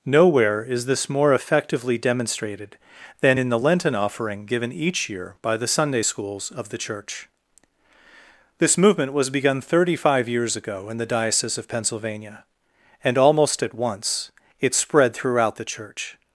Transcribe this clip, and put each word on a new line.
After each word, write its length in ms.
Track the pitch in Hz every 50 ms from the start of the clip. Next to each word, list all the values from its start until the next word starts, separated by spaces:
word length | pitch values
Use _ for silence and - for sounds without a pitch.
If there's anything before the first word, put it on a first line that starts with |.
| _
Nowhere 580 | 135 135 151 175 185 156 131 113 104 104 107 113
is 240 | 127 127 123 120
this 220 | 131 135 - - -
more 220 | 139 139 147 147
effectively 640 | 135 123 - - 160 147 - - 160 131 117 127 120
demonstrated 800 | 110 - 127 123 127 120 110 - - 113 107 101 98 104 101 - _ _ _ - - - - - _
than 160 | - 135 131
in 140 | 131 127 123
the 100 | 120
Lenten 380 | 117 123 147 180 180 - 160 123
offering 500 | 101 104 104 - - 117 107 101 101 104
given 260 | 101 120 117 117 120
each 380 | 131 180 151 180 175 - - -
year 260 | 104 92 90 92 - _
by 160 | - 113 110
the 100 | 110 120
Sunday 360 | 117 - - 156 147 135 117
Schools 500 | 104 - - - 104 101 101 98 - - -
of 140 | 127 107
the 100 | 101 -
church. 520 | 110 - - 110 104 101 - - - - _ _ _ _ _ _ _ _ _ _ _ _ _ _ _ _ _ - - - - _ _ _ _ _
This 180 | _ 170 151 -
movement 380 | 170 180 208 190 160 143 135 139
was 160 | 147 131 131
begun 320 | 135 139 131 143 135 135
thirty 340 | - - 170 170 180 175 165
five 320 | - - 151 139 131 120
years 260 | 117 120 120 120 113 104
ago 340 | 110 - 113 101 95 98 107
in 80 | 113
the 80 | 113 117
diocese 520 | 113 123 113 113 110 104 - - 113 -
of 120 | 113 104 _
Pennsylvania, 760 | - 117 107 - 117 107 110 110 107 107 107 104 104 104 _ _ _ _ _ _ _ _ _ _ _ _ -
and 120 | 135 120
almost 460 | 135 131 147 156 156 151 - - -
at 120 | 127 110 -
once 580 | 110 120 117 104 98 - - - - - - _ _ _ _ _ _
it 140 | 139 127 -
spread 400 | - - _ - 151 135 120 107
throughout 420 | - - 131 123 120 113 107 -
the 100 | - 110
church. 520 | - - - 107 101 - - - - - _ _ _